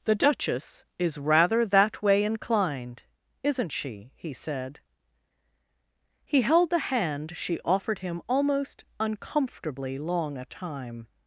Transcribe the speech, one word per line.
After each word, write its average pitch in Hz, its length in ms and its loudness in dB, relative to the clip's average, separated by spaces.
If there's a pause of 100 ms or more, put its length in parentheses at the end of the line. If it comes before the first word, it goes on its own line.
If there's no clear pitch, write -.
"The 220 100 2
Duchess - 680 0 (140)
is 165 220 -2
rather 170 440 4
that 202 380 4
way 202 220 4
inclined, 180 800 -2 (400)
isn't 247 280 0
she?" 113 420 -8
he 160 180 -8
said. 135 480 -6 (1400)
He 285 160 2
held 311 320 4
the 320 240 -2
hand 156 420 -2
she - 300 -4
offered 196 340 0
him 170 300 -6
almost 277 560 0 (140)
uncomfortably 160 1000 -4
long 156 400 -2
a 127 80 -8
time. 127 600 -8 (180)